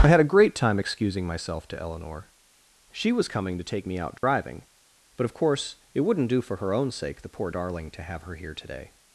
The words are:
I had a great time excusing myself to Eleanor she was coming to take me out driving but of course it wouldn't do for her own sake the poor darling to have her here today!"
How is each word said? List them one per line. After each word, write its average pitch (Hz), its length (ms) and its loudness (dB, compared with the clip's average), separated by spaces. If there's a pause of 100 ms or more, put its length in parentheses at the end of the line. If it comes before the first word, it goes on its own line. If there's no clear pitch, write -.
I 147 40 8
had 165 120 10
a 151 140 4
great 202 220 8
time 107 240 2
excusing 98 480 -2
myself 82 420 -6
to - 120 -12
Eleanor 82 520 -10 (580)
she - 220 0
was 233 160 2
coming 95 300 -2
to 90 60 -6
take 101 220 -4
me 92 140 -4
out 82 160 -4
driving 117 520 -2 (500)
but 123 80 -2
of 120 100 -4
course - 440 0 (140)
it 131 100 0
wouldn't 156 280 2
do 123 100 4
for 98 180 -6
her 95 140 -2
own 123 200 0
sake - 300 -8
the - 120 -14
poor 95 160 -4
darling 87 440 -6
to - 100 -14
have 80 220 -10
her 90 120 -12
here 82 180 -12
today!" - 420 -14 (200)